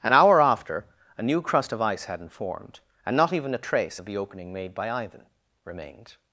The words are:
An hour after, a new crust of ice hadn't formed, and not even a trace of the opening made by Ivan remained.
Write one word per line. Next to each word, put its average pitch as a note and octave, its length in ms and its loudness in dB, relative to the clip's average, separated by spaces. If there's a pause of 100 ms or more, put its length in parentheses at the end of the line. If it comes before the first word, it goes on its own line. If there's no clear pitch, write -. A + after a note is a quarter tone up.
An A2+ 100 4
hour E3+ 280 8
after, A2+ 440 0 (320)
a - 40 -8
new C#3+ 200 0
crust D#3 300 -2
of A2 100 -6
ice G#2+ 240 -4
hadn't F2 260 -10
formed, - 480 -10 (260)
and A2+ 100 -2
not D#3+ 180 4
even C#3 200 -4
a A#2 60 -6
trace G2+ 420 -4
of F2+ 60 -16
the G2+ 120 -8
opening G2 360 -8
made F#2+ 220 -10
by G#2+ 160 -6
Ivan A#2+ 320 -8 (420)
remained. E2+ 500 -16 (180)